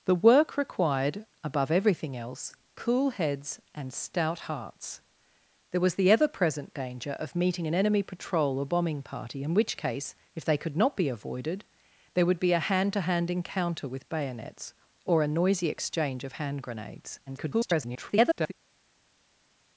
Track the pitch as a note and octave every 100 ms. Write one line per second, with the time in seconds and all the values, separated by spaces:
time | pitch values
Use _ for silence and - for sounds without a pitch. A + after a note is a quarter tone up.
0 | - F3+ A3 C4 D#4 - C#4 - E3 C3+
1 | C3+ F#3+ G#3+ _ D#3 C#3+ C3+ E3+ G#3 F3
2 | D3 B2+ A#2 B2+ - - _ - - B3
3 | C#4 A3+ D#3 C#3+ C#3+ - _ - C3 -
4 | - F3+ D#3+ E3+ - C#3+ G2 _ - -
5 | _ _ _ _ _ _ _ F3 F3+ -
6 | F#3 A3 D4+ - E3 D3 C#3 - B2+ B2
7 | C#3+ - D#3 F3 F3+ F3 D#3+ F3 G#3 G#3
8 | F#3+ F3 - E3+ C#3+ C3+ C#3 F3 E3+ D3
9 | - B2 A2+ C#3 C#3+ F3 A3+ - C#3 B2
10 | - - _ - - D3+ D#3+ D3 B3+ -
11 | D3+ A#2 C3 B2+ C#3 G3 - _ _ _
12 | _ - F3 F3 F3+ E3+ - F#3+ G3+ G3
13 | E3 F3 E3+ F3+ - G3 F3 E3 C3+ C3
14 | _ D#3 C#3 A#2+ - - - _ _ _
15 | - E3 D3 D#3 F3+ F#3+ E3+ - - -
16 | D3 B2+ C3+ - C#3+ C#3 C3 A2+ - -
17 | - - - C3+ D3 A3 A#3 D#3+ A#2 B2
18 | - G#3 A#3+ - D#3+ - _ _ _ _
19 | _ _ _ _ _ _ _